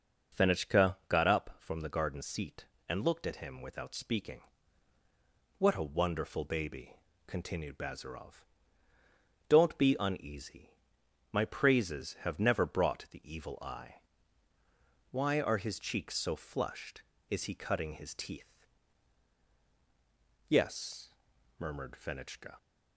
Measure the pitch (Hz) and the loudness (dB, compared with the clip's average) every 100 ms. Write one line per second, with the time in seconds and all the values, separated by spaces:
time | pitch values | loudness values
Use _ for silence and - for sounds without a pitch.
0 | _ _ _ - 95 87 - 104 95 - | _ _ _ 2 4 4 4 6 6 2
1 | _ 82 85 87 - - - 82 78 82 | _ 4 6 4 2 -18 -6 -6 -4 -2
2 | 76 69 - - 85 - - _ - 92 | -2 -4 -8 -6 -6 -8 -20 _ -6 -2
3 | 139 165 127 - 143 131 131 - 131 - | 0 -2 -6 -6 -12 -10 -12 -10 -10 -10
4 | - 110 - 64 - _ _ _ _ _ | -4 -4 -4 -16 -18 _ _ _ _ _
5 | _ _ _ _ _ _ 190 95 78 76 | _ _ _ _ _ _ 2 4 -2 2
6 | 87 78 76 - 71 82 76 67 - - | 2 0 -4 -6 -2 -2 -4 -8 -14 -20
7 | _ _ - 90 - 87 73 69 69 65 | _ _ -8 -8 -6 -8 -8 -8 -8 -8
8 | 65 64 - - _ _ _ _ _ _ | -10 -12 -14 -20 _ _ _ _ _ _
9 | _ _ _ _ _ 151 170 - 135 135 | _ _ _ _ _ 8 8 4 4 4
10 | 98 95 71 73 - - - _ _ _ | 0 -2 -8 -12 -14 -18 -20 _ _ _
11 | _ _ _ 101 110 - 139 131 90 73 | _ _ _ -2 -2 4 6 6 2 -6
12 | - - 90 76 110 110 85 - 82 - | -8 -6 -6 2 2 4 2 4 2 2
13 | - - 69 80 73 69 - 123 123 - | -10 -16 -10 -10 -8 -8 -8 -8 -12 -18
14 | _ _ _ _ _ _ _ _ _ _ | _ _ _ _ _ _ _ _ _ _
15 | _ 127 143 151 123 110 104 - - 107 | _ -4 0 0 0 0 -2 -6 -4 -4
16 | - - - 78 - - - - - - | -4 -6 -4 -4 -6 -4 -4 -4 -14 -18
17 | _ _ _ 98 - 92 - 98 80 73 | _ _ _ -4 -4 -8 -2 -2 -2 -8
18 | 73 - - 73 - _ _ _ _ _ | -12 -10 -10 -10 -12 _ _ _ _ _
19 | _ _ _ _ _ _ _ _ _ _ | _ _ _ _ _ _ _ _ _ _
20 | _ _ _ _ _ 147 78 - - - | _ _ _ _ _ 4 4 -6 -10 -12
21 | - _ _ _ _ _ 165 71 64 - | -18 _ _ _ _ _ -6 -6 -8 -8
22 | - 69 - - - - _ _ _ | -8 -8 -10 -14 -16 -18 _ _ _